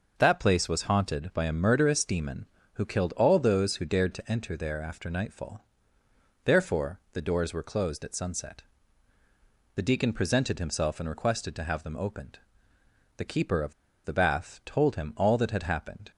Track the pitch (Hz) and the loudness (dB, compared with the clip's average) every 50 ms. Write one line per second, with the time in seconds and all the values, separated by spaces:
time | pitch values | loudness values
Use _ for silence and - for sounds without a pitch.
0 | _ _ _ _ - 156 175 - - 107 92 85 - - 82 - - - 101 101 | _ _ _ _ 4 4 4 4 4 4 4 4 2 0 -2 -4 2 2 2 2
1 | 95 - - 71 76 90 _ - 82 80 78 80 90 107 123 143 151 147 151 - | 2 0 -4 -6 -6 -4 _ -2 -2 0 0 2 4 4 4 4 4 2 2 0
2 | - - 95 85 76 69 65 - - _ _ _ _ _ _ - 101 - - 110 | -2 -2 -2 -2 -2 -4 -8 -10 -12 _ _ _ _ _ _ -6 -6 -2 0 0
3 | 90 82 - - 113 143 190 180 127 113 98 95 98 98 - - 90 76 - 92 | 0 0 2 4 6 6 6 6 4 4 4 4 2 0 -2 -4 -2 0 2 2
4 | 92 90 - - - - 113 117 - - 82 76 82 78 76 76 78 80 82 - | 2 2 0 -6 -6 -4 -4 -4 -4 -6 -8 -6 -4 -4 -4 -4 -6 -8 -10 -10
5 | - 85 85 87 107 - - - - - - 107 _ _ _ _ _ _ _ _ | -8 -4 -4 -4 -4 -4 -8 -12 -12 -12 -12 -18 _ _ _ _ _ _ _ _
6 | _ _ _ _ _ _ _ _ _ - 147 185 180 - - 80 71 71 92 - | _ _ _ _ _ _ _ _ _ 4 4 4 4 2 -2 -2 -2 -4 -8 -14
7 | _ _ _ 90 76 87 87 87 85 82 - 82 76 - - 110 98 82 73 - | _ _ _ -6 -2 0 0 0 0 -2 -4 -8 -8 -4 -2 -2 -2 -2 -4 -6
8 | - - - - 90 90 85 - - 62 - - _ _ _ _ _ _ _ _ | -10 -10 -8 -6 -6 -6 -6 -8 -10 -10 -16 -18 _ _ _ _ _ _ _ _
9 | _ _ _ _ _ _ _ _ _ _ _ _ _ _ _ - 92 120 127 - | _ _ _ _ _ _ _ _ _ _ _ _ _ _ _ -4 0 0 0 2
10 | - 120 110 - 101 82 120 127 131 - 85 - 87 80 - - 82 76 - - | 2 -2 0 0 0 2 2 2 2 0 -2 -2 -2 -4 -2 0 0 0 0 -2
11 | 82 80 78 - - 117 110 - - - 76 - 82 82 82 78 - 80 78 76 | -6 -6 -6 0 0 0 0 0 -6 -8 -8 -6 -4 -4 -4 -4 -6 -8 -6 -4
12 | 95 101 - - 71 65 - - _ _ _ _ _ _ _ _ _ _ _ _ | -4 -6 -6 -8 -14 -14 -18 -20 _ _ _ _ _ _ _ _ _ _ _ _
13 | _ _ _ - 90 - - 156 156 - 90 80 73 73 - _ _ _ _ _ | _ _ _ -10 -10 -4 -2 -2 0 0 0 0 0 -2 -8 _ _ _ _ _
14 | _ - 76 92 90 82 71 76 - - - - _ - - 135 147 147 - 92 | _ -4 2 4 4 4 4 0 -4 -8 -20 -20 _ -4 0 2 2 2 2 -2
15 | 78 73 - - 95 104 117 117 120 107 107 98 82 82 85 78 - - - - | -6 -6 -2 2 4 4 4 4 0 -2 -2 -4 -2 -2 -2 -2 -4 -10 -14 -14
16 | 101 - _ | -18 -20 _